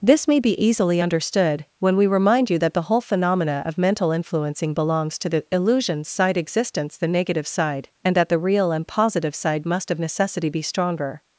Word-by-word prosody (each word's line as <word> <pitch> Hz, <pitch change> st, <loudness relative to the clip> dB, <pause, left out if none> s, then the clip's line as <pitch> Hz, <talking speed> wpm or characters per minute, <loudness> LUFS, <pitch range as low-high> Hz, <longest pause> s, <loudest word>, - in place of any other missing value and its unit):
This 285 Hz, +8 st, +5 dB
may 295 Hz, -1 st, +5 dB
be 235 Hz, -7 st, +1 dB
easily 210 Hz, -6 st, +2 dB
understood, 165 Hz, -2 st, 0 dB
when 190 Hz, 0 st, +2 dB
we 200 Hz, 0 st, +5 dB
remind 205 Hz, +6 st, +3 dB
you 170 Hz, -, +2 dB
that 165 Hz, -1 st, +1 dB
the 175 Hz, -2 st, 0 dB
whole 230 Hz, +7 st, +1 dB
phenomena 180 Hz, -9 st, 0 dB
of 165 Hz, +1 st, -6 dB
mental 185 Hz, -2 st, +1 dB
influencing 160 Hz, -2 st, -3 dB
belongs 155 Hz, 0 st, -1 dB
to -, -, -4 dB
the 160 Hz, -3 st, -1 dB
"illusion" 185 Hz, -5 st, +1 dB
side 185 Hz, +1 st, 0 dB
existence 160 Hz, -3 st, -3 dB
the 170 Hz, -, -3 dB
negative 175 Hz, -2 st, -1 dB
side 150 Hz, -6 st, -3 dB
and 185 Hz, 0 st, +1 dB
that 170 Hz, -1 st, +3 dB
the 170 Hz, -, +3 dB
Real 190 Hz, 0 st, +1 dB
and 160 Hz, 0 st, -3 dB
Positive 175 Hz, -9 st, 0 dB
side 155 Hz, 0 st, -2 dB
must 175 Hz, +1 st, -2 dB
of 170 Hz, -, -3 dB
necessity 180 Hz, +1 st, -2 dB
be 155 Hz, +1 st, -4 dB
stronger. 155 Hz, -3 st, -3 dB
175 Hz, 195 wpm, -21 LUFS, 160-195 Hz, -, This